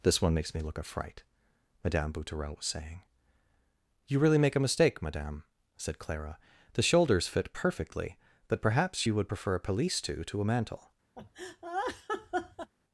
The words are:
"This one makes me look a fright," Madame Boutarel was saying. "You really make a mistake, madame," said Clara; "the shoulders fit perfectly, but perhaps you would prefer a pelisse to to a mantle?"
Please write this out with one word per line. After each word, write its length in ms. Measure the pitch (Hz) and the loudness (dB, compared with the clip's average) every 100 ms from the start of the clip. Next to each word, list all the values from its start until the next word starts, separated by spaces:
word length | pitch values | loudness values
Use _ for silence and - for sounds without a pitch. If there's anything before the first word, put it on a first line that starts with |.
"This 180 | 90 - | 4 4
one 120 | 90 | 2
makes 220 | 80 78 | 2 -2
me 60 | - | -6
look 180 | 78 - | -6 -8
a 40 | |
fright," 380 | - - 82 - _ _ _ _ _ _ | -8 -8 -8 -12 _ _ _ _ _ _
Madame 280 | 87 80 76 | -2 0 -2
Boutarel 460 | 78 76 78 73 76 | -6 -8 -6 -6 -6
was 80 | |
saying. 380 | - 82 78 85 _ _ _ _ _ _ _ _ _ _ - | -8 -8 -10 -16 _ _ _ _ _ _ _ _ _ _ -2
"You 100 | 139 | 4
really 220 | 156 151 | 6 8
make 160 | 143 | 6
a 100 | 139 | 4
mistake, 340 | 135 - 165 - | 0 4 4 4
madame," 440 | 80 73 73 76 - _ _ _ | -6 -4 -6 -8 -12 _ _ _
said 220 | - 76 | -8 -8
Clara; 400 | - 78 76 78 _ _ _ | -6 -6 -6 -12 _ _ _
"the 80 | - | 0
shoulders 460 | - 170 160 92 - | 4 6 6 4 4
fit 260 | 98 - | -2 -2
perfectly, 680 | - - - 80 85 87 - _ _ _ | -2 -2 -2 -6 -6 -8 -12 _ _ _
but 160 | - | 0
perhaps 460 | 110 120 180 - 113 | 2 2 0 -2 0
you 80 | |
would 160 | 107 98 | 0 -2
prefer 260 | 101 - | -4 -2
a 60 | 90 | -2
pelisse 420 | - 98 175 - | -2 -2 -2 -4
to 220 | - 73 | -6 -8
to 180 | 82 101 | -6 -2
a 40 | 104 | 0
mantle?" 460 | 120 110 - - _ _ - - - 359 - 339 359 494 - - 427 427 359 359 - 330 _ _ | 0 -2 -8 -16 _ _ -20 -20 -14 -16 -14 -6 -4 -4 -6 -8 -8 -4 -6 -6 -14 -16 _ _